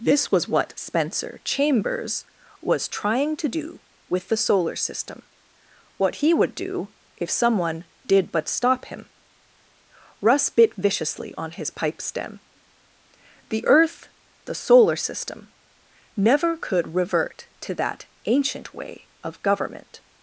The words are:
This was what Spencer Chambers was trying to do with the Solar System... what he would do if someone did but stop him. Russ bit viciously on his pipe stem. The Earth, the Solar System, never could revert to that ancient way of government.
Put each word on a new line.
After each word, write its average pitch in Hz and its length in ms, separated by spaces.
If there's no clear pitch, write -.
This 285 280
was - 180
what - 300
Spencer - 640
Chambers - 800
was 165 280
trying 277 500
to 294 100
do - 340
with 180 200
the 220 80
Solar 180 380
System... - 460
what 190 180
he 311 180
would 226 220
do 120 340
if 175 140
someone 175 540
did 190 260
but 160 160
stop - 380
him. - 240
Russ 202 280
bit 233 260
viciously - 600
on 165 140
his 170 180
pipe - 320
stem. - 380
The 220 180
Earth, 320 400
the 165 100
Solar 214 400
System, - 540
never 285 400
could 170 400
revert - 540
to 180 140
that 135 300
ancient - 480
way - 360
of - 220
government. - 560